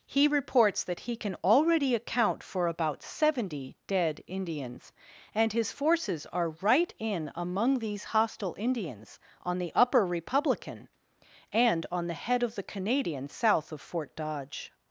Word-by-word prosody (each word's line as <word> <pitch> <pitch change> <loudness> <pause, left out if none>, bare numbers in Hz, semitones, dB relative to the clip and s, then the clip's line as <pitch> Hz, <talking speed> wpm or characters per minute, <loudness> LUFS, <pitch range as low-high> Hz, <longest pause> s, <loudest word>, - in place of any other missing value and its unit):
He 280 +1 +4
reports 260 -7 +3
that 180 -1 -5
he 240 - -4
can 205 -5 -4
already 280 - +5
account 235 0 0
for 180 -2 -1
about 160 -3 -2
seventy 200 - -1
dead 170 -6 0
Indians, 160 -10 -6 0.4
and 225 0 +2
his 230 -2 0
forces 285 - 0
are 170 -2 -1
right 220 - +3
in 190 -9 -3
among 195 +10 +1
these 210 -2 -5
hostile 220 -4 0
Indians 195 - -4 0.2
on 180 0 -2
the 175 -2 -3
Upper 245 -3 +6
Republican, 180 - -1 0.6
and 225 -7 +4
on 175 -1 -2
the 170 - -3
head 245 +10 0
of 235 -1 -1
the 200 - -4
Canadian 190 - -2
south 170 -1 +1
of 155 - -7
Fort 160 -1 -6
Dodge." 150 -3 -6
200 Hz, 150 wpm, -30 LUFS, 165-240 Hz, 0.6 s, Upper